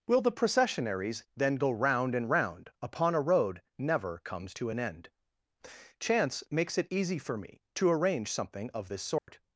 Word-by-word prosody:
Will 250 Hz, +2 st, +6 dB
the 245 Hz, -1 st, +4 dB
Processionaries 115 Hz, -, +1 dB
then 135 Hz, 0 st, +2 dB
go 135 Hz, +1 st, +2 dB
round 125 Hz, +1 st, +2 dB
and 120 Hz, -2 st, -1 dB
round -, -, +1 dB
upon 170 Hz, +1 st, +1 dB
a 155 Hz, -, +3 dB
road 120 Hz, -, +3 dB, 0.2 s
never 140 Hz, -, -1 dB
comes 95 Hz, 0 st, -9 dB
to 120 Hz, -2 st, -4 dB
an 115 Hz, +2 st, -3 dB
end? 90 Hz, -9 st, -6 dB, 0.9 s
Chance 225 Hz, -, +1 dB
makes 165 Hz, +4 st, 0 dB
it 180 Hz, -, +2 dB
easy 185 Hz, -2 st, -1 dB
for 125 Hz, -, -5 dB
me 100 Hz, -, -12 dB, 0.2 s
to 180 Hz, -3 st, +4 dB
arrange 165 Hz, -, +2 dB
something 110 Hz, +3 st, -4 dB
of 105 Hz, -4 st, -8 dB
this 100 Hz, -1 st, -6 dB
sort. -, -, -4 dB
130 Hz, 175 wpm, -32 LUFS, 110-170 Hz, 0.9 s, Will